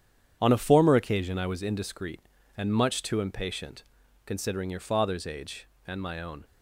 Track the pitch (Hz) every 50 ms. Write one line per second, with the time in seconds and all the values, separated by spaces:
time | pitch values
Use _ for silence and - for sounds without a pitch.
0 | _ _ _ _ _ _ _ _ 113 117 123 113 - - 143 151 160 160 139 120
1 | - - 110 98 90 90 92 92 92 92 92 87 98 104 107 98 98 - - -
2 | 95 85 78 - _ _ _ _ _ _ _ - 101 104 104 113 123 131 - -
3 | - - 117 107 101 95 - - 95 92 - - 80 69 - - _ _ _ _
4 | _ _ _ _ _ - 104 98 - 113 95 95 95 92 92 95 - - 110 110
5 | 107 98 92 87 - 85 76 71 73 - - - - _ _ _ _ - 92 98
6 | 95 90 82 82 85 85 78 71 71 _ _ _